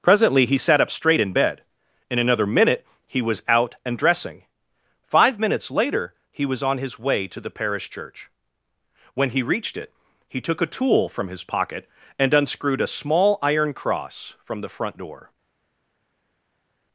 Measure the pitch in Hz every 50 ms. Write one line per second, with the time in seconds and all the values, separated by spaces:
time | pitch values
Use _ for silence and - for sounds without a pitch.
0 | - 175 202 202 226 175 131 135 127 107 139 131 - - 156 139 127 - - -
1 | - 160 165 143 107 98 92 135 135 92 71 - _ _ _ _ _ _ _ _
2 | _ _ 127 120 120 123 123 107 107 101 113 165 220 175 123 - _ _ _ _
3 | _ _ - 131 120 113 110 - _ - 120 120 123 120 - _ _ 123 120 110
4 | 135 165 175 - - 87 78 92 _ _ _ _ _ _ _ _ _ _ _ _
5 | _ _ - 160 202 262 247 196 220 202 147 110 - - 123 170 240 285 196 110
6 | 87 85 _ _ _ _ _ - 143 135 131 117 139 135 139 127 135 131 - -
7 | 113 139 131 104 98 92 - - 95 107 _ - 110 107 101 98 - - - 95
8 | 78 73 _ - - _ _ _ _ _ _ _ _ _ _ _ _ _ _ _
9 | _ _ _ 127 139 131 110 135 120 123 170 226 214 - - 90 71 - _ _
10 | _ _ _ _ _ _ - 131 - - 165 - 170 - - - 262 269 202 120
11 | 95 82 - - 101 90 92 90 - - - 98 90 - - 92 - _ _ _
12 | - - _ - 139 131 147 147 147 139 - - - 143 135 120 107 95 - -
13 | - 147 156 170 190 208 208 - - 143 151 156 156 151 135 - - 120 95 80
14 | 69 65 - - - - - _ _ - 113 104 101 95 - - 117 104 - -
15 | 92 80 73 67 - - _ _ _ _ _ _ _ _ _ _ _ _ _ _
16 | _ _ _ _ _ _ _ _ _ _ _ _ _ _ _ _ _ _